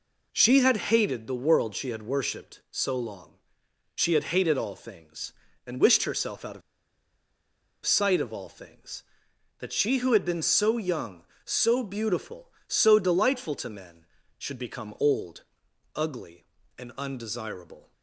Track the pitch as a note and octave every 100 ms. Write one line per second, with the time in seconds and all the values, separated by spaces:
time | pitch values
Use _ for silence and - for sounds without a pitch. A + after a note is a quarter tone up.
0 | _ _ _ - G#3+ C4+ B3+ A3+ - A#3
1 | G3 A#2+ A2 B2+ C#3 D3+ A2+ G2 C3 A2
2 | G#2+ C#3 A#2+ G2+ - - _ - - C3
3 | A#2 F#2+ D#2+ _ _ _ _ _ _ -
4 | - D#3 D3 F3+ E3 C#3 A2 F#2+ - F2+
5 | D#2+ - - - _ _ - B2+ G#3+ -
6 | D#3+ C3+ A#2+ G2+ A2+ G2+ _ _ _ _
7 | _ _ _ _ _ _ _ _ - -
8 | G3+ F3 B2 G#2 F2+ - F2 - - -
9 | _ _ _ _ _ _ A#2+ - A3 C4
10 | B3+ A3+ E3+ E3+ - - G#3+ A#3 F3+ E3
11 | A#2 F2 _ _ - - A3 B3 G#3 G3+
12 | A3 F3 - F2 - _ _ - A3 G#3+
13 | F3+ F3 A#3 - - C#3+ A#2+ G#2 F2+ E2
14 | _ _ _ _ - C3 B2 - G#2+ -
15 | D3 B2 F2 D#2+ _ _ _ _ _ C#3+
16 | D#3+ B2+ F2+ E2+ _ _ _ - B2 A#2
17 | C#3 C3 A2+ A#2+ A2 F#2+ E2+ D#2 _ _